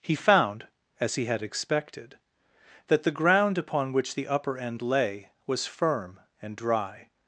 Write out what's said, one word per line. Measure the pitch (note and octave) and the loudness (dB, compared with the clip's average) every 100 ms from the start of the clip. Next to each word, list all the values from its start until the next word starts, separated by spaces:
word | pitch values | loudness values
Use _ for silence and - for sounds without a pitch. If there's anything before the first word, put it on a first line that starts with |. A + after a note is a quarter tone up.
He | - | -2
found, | D#3 - F#3+ A2 G#2+ - _ _ _ | 2 6 6 4 -4 -16 _ _ _
as | A#2 | -4
he | - | -2
had | A#2 A2+ | -2 -4
expected, | G#2+ - - D3+ - - A#2+ - _ _ _ _ - - - | -4 -10 -2 -2 -4 -18 -18 -20 _ _ _ _ -20 -20 0
that | D#3 | 2
the | E3 | 2
ground | D3 E3 G3 G#3 F3+ | 2 4 4 4 -2
upon | - D3+ C3+ | -2 -4 0
which | C3 B2+ | 0 0
the | - C#3 | -6 -4
upper | C#3 C#3 B2+ | -2 -2 -6
end | B2 A#2 | -8 -6
lay | A#2+ C3+ A2+ G2+ G2+ _ | 0 0 0 -4 -16 _
was | - C3 - | -6 -4 -4
firm | - E3 B2+ F2+ F#2 _ _ | -2 0 0 -6 -18 _ _
and | G#2+ | -14
dry. | G#2 A#2 A2+ G2 G#2+ - _ | -6 0 0 -2 -12 -20 _